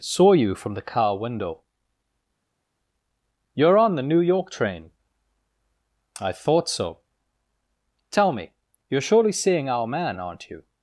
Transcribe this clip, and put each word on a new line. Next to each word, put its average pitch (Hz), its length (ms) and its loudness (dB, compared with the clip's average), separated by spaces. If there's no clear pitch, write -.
Saw 196 300 4
you 110 220 2
from - 180 -10
the 101 80 -10
car 107 340 -2
window. 101 460 -8
You're 165 240 4
on 220 180 2
the 135 80 -4
New 156 160 2
York 180 300 0
train? 90 400 -6
I 95 140 -4
thought 165 340 0
so. 85 340 -8
Tell 196 240 2
me, 92 200 -10
you're 135 100 0
surely 214 320 4
seeing 170 380 0
our 120 180 -2
man, 131 320 -6
aren't 90 300 -12
you?" 80 140 -16